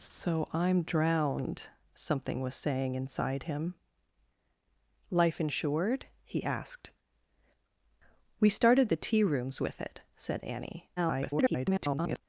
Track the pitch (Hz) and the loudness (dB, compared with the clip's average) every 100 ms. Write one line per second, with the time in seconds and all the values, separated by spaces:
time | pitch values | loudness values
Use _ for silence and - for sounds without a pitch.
0 | - - - 160 - 160 180 185 170 160 | -8 -4 -2 -2 -2 0 2 2 2 2
1 | 160 165 147 135 131 - - _ _ - | 4 2 2 0 -2 -4 -8 _ _ -18
2 | - 139 - 127 131 - 151 131 135 127 | -4 -2 -2 -4 -4 -4 -2 -2 -2 -2
3 | 131 - 131 135 151 147 165 - _ _ | -4 -4 -2 -4 -4 -4 -4 -8 _ _
4 | _ _ _ _ _ _ _ _ _ _ | _ _ _ _ _ _ _ _ _ _
5 | _ 175 170 - 156 - 147 151 196 262 | _ 2 2 2 -2 0 0 0 0 -2
6 | - _ _ - 147 123 - - - _ | -6 _ _ -4 -2 -4 -6 -14 -18 _
7 | _ _ _ _ _ _ _ _ _ _ | _ _ _ _ _ _ _ _ _ _
8 | - _ _ _ 214 - 233 254 247 160 | -20 _ _ _ 4 6 6 6 4 0
9 | - 214 202 139 127 - - - - - | 2 2 4 2 -2 -2 -4 -4 -10 -10
10 | _ _ - - - 117 - - _ - | _ _ -6 -4 -4 -8 -8 -10 _ -4
11 | 165 131 139 147 254 127 127 190 143 143 | -2 -2 -2 0 2 2 0 0 0 -2
12 | 170 - | -2 -4